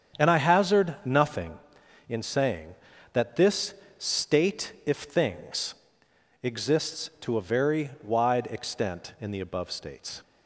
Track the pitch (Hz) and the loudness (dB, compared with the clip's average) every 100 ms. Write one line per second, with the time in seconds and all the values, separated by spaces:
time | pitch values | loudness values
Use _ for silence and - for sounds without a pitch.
0 | _ - 151 165 151 180 185 202 175 143 | _ 2 4 6 6 4 6 4 2 -4
1 | 131 139 143 - 82 80 - - _ - | 2 4 4 0 -8 -12 -20 -20 _ -20
2 | - 117 110 143 135 87 80 85 - - | -8 -6 -2 0 0 -2 -10 -20 -20 -20
3 | - 120 113 - 196 - - - - _ | -4 -2 0 2 2 2 -8 -10 -20 _
4 | - - - 151 180 202 - - - 143 | -6 -4 2 2 2 -2 -12 -8 -4 -4
5 | - 180 135 87 - - - - _ _ | -2 0 0 -4 -10 -8 -8 -12 _ _
6 | _ _ _ _ 123 113 107 156 - - | _ _ _ _ -8 -6 0 0 0 -10
7 | - _ - 113 87 120 143 156 143 127 | -12 _ -2 -2 0 0 2 0 -4 -10
8 | 104 117 120 123 113 113 - - 104 87 | -2 2 2 2 -2 -10 -10 -4 -4 -4
9 | - - 104 98 92 92 87 - 80 67 | -14 -10 -8 -6 -6 -6 -6 -10 -12 -14
10 | - - _ _ | -14 -16 _ _